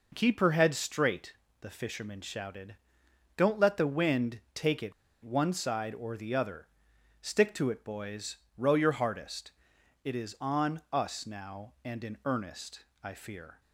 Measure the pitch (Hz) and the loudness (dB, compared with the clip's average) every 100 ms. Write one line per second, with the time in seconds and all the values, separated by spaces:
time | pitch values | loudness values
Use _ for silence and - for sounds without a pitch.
0 | _ - 233 226 180 156 160 139 - - | _ 0 2 4 4 8 6 4 -4 2
1 | 139 90 - _ _ _ 104 - 113 - | 2 0 -10 _ _ _ -16 -8 -8 -6
2 | 107 101 - 110 98 95 98 101 _ _ | -10 -10 -8 -8 -8 -10 -14 -18 _ _
3 | _ _ _ - 185 214 202 202 151 139 | _ _ _ 2 4 6 4 6 0 4
4 | 170 131 120 117 _ - 156 143 110 _ | 4 4 2 -4 _ 0 0 0 -6 _
5 | _ _ 120 131 160 180 131 110 110 - | _ _ -2 0 2 0 -2 -2 -4 -6
6 | 117 110 107 127 107 80 - _ _ _ | -8 -8 -2 0 0 -6 -16 _ _ _
7 | _ _ - - 208 - 135 107 - 104 | _ _ -2 4 4 4 -2 -2 -6 -8
8 | 101 104 - - _ - 131 151 156 127 | -8 -10 -10 -14 _ -2 2 6 4 2
9 | 117 92 76 - - _ _ _ _ _ | -2 -2 -10 -14 -14 _ _ _ _ _
10 | 139 123 110 - 135 143 151 160 _ 143 | -6 -4 -6 -6 -2 2 0 -2 _ -2
11 | 113 - 107 101 98 98 107 _ 123 117 | 0 -6 -10 -10 -10 -12 -14 _ -8 -8
12 | 110 107 139 123 92 - - - _ _ | -8 -6 -2 -2 -2 -12 -16 -18 _ _
13 | 101 95 - 98 80 - _ | -12 -12 -12 -12 -14 -20 _